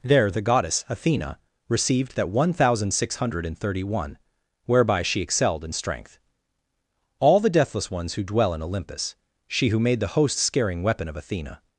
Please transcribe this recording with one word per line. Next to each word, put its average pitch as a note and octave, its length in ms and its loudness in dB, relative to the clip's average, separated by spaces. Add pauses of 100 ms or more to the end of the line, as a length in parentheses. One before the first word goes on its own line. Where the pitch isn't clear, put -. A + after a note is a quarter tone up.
There B2+ 280 4
the A2 100 -2
goddess G#2+ 480 0
(Athena) A2+ 480 -2 (320)
received B2+ 460 0
that F#2+ 140 -2
one C#3+ 240 0
thousand A#2+ 380 2
six - 260 -4
hundred E2+ 380 -4
thirty G2 420 -4
one D2 200 -8 (480)
whereby A2 380 4
she - 180 -2
excelled E2+ 420 -2
in D#2+ 100 -10
strength - 460 -10 (1000)
all E3+ 220 6
the G3+ 140 2
deathless B2+ 360 0
ones F2 220 -4
who G#2 100 -4
dwell G2+ 300 2
in D#2+ 80 -6
Olympus, E2 540 -6 (300)
she - 220 -2
who A2 120 2
made A#2+ 200 2
the G2 160 -4
host D3+ 220 2
scaring F#2+ 440 0
weapon F2+ 280 -2
of D2+ 80 -10
Athena. D2+ 420 -8 (180)